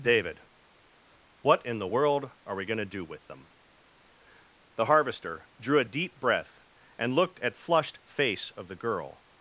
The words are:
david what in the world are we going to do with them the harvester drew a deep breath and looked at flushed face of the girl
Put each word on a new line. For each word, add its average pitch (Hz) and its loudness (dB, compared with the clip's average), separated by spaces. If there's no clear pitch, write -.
david 110 2
what 156 4
in 117 -4
the 98 -2
world 135 0
are 101 -6
we 95 -6
going 110 -4
to 104 -4
do 95 -8
with 78 -16
them 65 -18
the 113 0
harvester 123 0
drew 135 2
a 131 4
deep 151 -6
breath 101 0
and 120 0
looked 175 0
at 120 -4
flushed 160 0
face - -2
of 98 -14
the 92 -12
girl 87 -6